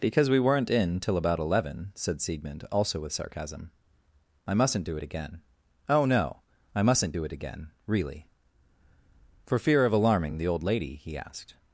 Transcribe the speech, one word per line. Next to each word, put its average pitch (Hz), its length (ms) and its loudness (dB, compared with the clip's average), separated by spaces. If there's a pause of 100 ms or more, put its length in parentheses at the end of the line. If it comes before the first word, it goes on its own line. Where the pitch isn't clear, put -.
"Because 135 300 2
we 135 80 6
weren't 131 320 2
in 92 280 2
till 98 160 0
about 85 240 2
eleven?" 80 540 -2
said 80 280 -4
Siegmund, 78 500 -6
also 101 300 0
with 76 120 -8
sarcasm. 80 600 -10 (720)
"I 98 80 0
mustn't 110 300 2
do 80 120 -4
it 76 80 -6
again. 76 380 -8 (480)
Oh 147 160 4
no, 117 380 0 (320)
I 101 80 2
mustn't 107 320 2
do 82 100 -4
it 76 100 -6
again, 76 380 -12 (160)
really." 78 420 -2 (1160)
"For 131 100 0
fear 143 280 4
of 107 80 4
alarming 101 440 2
the 82 120 0
old 85 140 0
lady?" 85 340 -2
he 76 200 -10
asked. - 380 -14 (180)